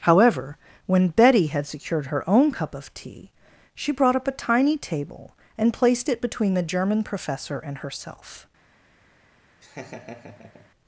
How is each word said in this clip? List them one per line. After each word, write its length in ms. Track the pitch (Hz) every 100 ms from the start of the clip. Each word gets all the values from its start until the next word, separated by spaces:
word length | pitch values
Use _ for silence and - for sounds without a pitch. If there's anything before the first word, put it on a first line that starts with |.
However, 560 | - 170 233 170 135 - _ - -
when 220 | 185 185
Betty 380 | 190 247 247 156
had 200 | 147 147
secured 400 | 147 - 160 135
her 200 | 147 -
own 240 | 214 294
cup 220 | - 160
of 180 | 139 -
tea 340 | - - - 190 _ _ _ _
she 160 | - -
brought 240 | 277 254
up 120 | 254 269
a 160 | 269
tiny 320 | - 240 277
table 600 | 302 - 147 147 - - _ _ -
and 120 | 226
placed 380 | - 247 247 -
it 140 | 240
between 320 | 233 - 208
the 80 | 185
German 400 | 165 180 190 214
professor 560 | 214 - - 135 - 139
and 180 | - 139
herself. 720 | 143 - - - - - - _ _ _ _ _ _ _ _ _ _ _ - - - 113 - 117 - - 110 - _ _